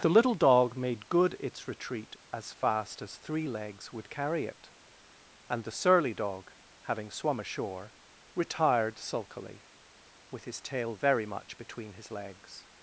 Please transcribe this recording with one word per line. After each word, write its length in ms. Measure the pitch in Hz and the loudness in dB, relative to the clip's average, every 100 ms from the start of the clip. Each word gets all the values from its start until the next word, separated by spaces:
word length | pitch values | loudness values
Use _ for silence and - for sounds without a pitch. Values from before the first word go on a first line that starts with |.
The 80 | 170 | 6
little 240 | 180 254 | 6 4
dog 420 | 202 147 127 123 | 4 8 8 6
made 340 | 117 127 113 - | 0 -4 -4 0
good 280 | 170 180 - | 2 2 0
its 280 | 135 - - | -8 -8 -10
retreat 480 | 107 - 120 107 - - | -10 -6 -8 -8 -18 -12
as 180 | 117 - | -12 -10
fast 520 | - 123 110 104 - | -2 0 0 -4 -10
as 140 | 104 - | -12 -12
three 280 | - 156 | -6 -4
legs 480 | 156 113 104 101 - | -2 -4 -8 -10 -12
would 180 | 113 - | -12 -10
carry 360 | - 143 165 | -6 -4 -2
it; 260 | 117 - - - - - - - - - - | -4 -8 -20 -20 -20 -20 -20 -20 -20 -20 -6
and 160 | 120 | -4
the 80 | 110 | -4
surly 400 | - 180 185 143 | 2 6 6 6
dog, 400 | 107 104 95 - - - - | -2 -4 -4 -12 -20 -20 -14
having 280 | - 110 107 | -4 -4 -4
swum 300 | - 160 127 | -2 -2 -2
ashore, 520 | 104 - 107 92 92 - - - - | -4 -4 -4 -6 -10 -16 -20 -20 -8
retired 640 | - 165 - 156 123 110 110 | -4 -4 4 4 6 2 -2
sulkily, 680 | - 120 101 - 101 104 - - - - - - - | -6 -6 -6 -12 -12 -14 -20 -20 -20 -20 -20 -20 -14
with 140 | 120 | -12
his 160 | - - | -10 -10
tail 340 | - 135 117 | -6 -4 -4
very 300 | 107 143 127 | 0 2 2
much 320 | 104 101 - - | 0 -6 -10 -16
between 380 | - - 107 | -12 -10 -10
his 160 | 98 - | -12 -10
legs. 540 | 104 101 92 - - - - | -8 -10 -14 -20 -20 -20 -20